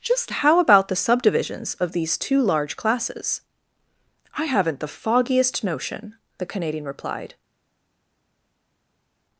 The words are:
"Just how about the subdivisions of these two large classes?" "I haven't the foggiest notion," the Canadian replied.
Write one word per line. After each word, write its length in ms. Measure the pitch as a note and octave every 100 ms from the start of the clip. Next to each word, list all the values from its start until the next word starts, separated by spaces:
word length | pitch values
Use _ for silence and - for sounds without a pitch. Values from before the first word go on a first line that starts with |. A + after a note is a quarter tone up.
"Just 320 | - B4+ -
how 280 | - D4 E4+
about 300 | E4 G3 F#3+
the 80 | F3+
subdivisions 760 | - B3 A3 D3+ C#3 - -
of 180 | - F3
these 240 | F3+ D#3+ -
two 260 | - C#4
large 340 | A3+ D#3 D3 -
classes?" 640 | G#3+ A#3+ - - - - _ _ _ _ _ _ _ _ _ -
"I 80 |
haven't 380 | D#4 B3+ E3 C#3
the 80 | D3+
foggiest 720 | - A3 A#3+ B3 B3+ B3+ -
notion," 520 | G3 E3 - - G#3 - _ _
the 80 | F3+
Canadian 400 | G3+ E3 D#3 D3
replied. 500 | C#3+ C#3+ - - - _ _ _ _ _ _ _ _ _ _ _ _ _ _ _ _ _ _ _